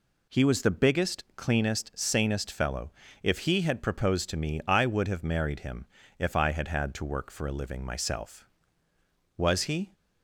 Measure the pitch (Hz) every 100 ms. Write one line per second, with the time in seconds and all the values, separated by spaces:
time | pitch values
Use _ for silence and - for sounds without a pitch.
0 | _ _ _ 123 139 131 113 85 135 135
1 | 113 - - - - 117 110 110 - -
2 | - 117 110 104 - - 73 65 62 _
3 | - - 101 92 151 190 165 120 - -
4 | 101 92 - 80 78 78 - 98 127 107
5 | 98 90 82 82 76 71 71 60 - -
6 | - _ 85 82 76 76 71 73 71 -
7 | 73 69 - - 73 69 69 65 65 62
8 | - 58 53 - _ _ _ _ _ _
9 | _ _ _ - 87 95 - 160 202 _
10 | _ _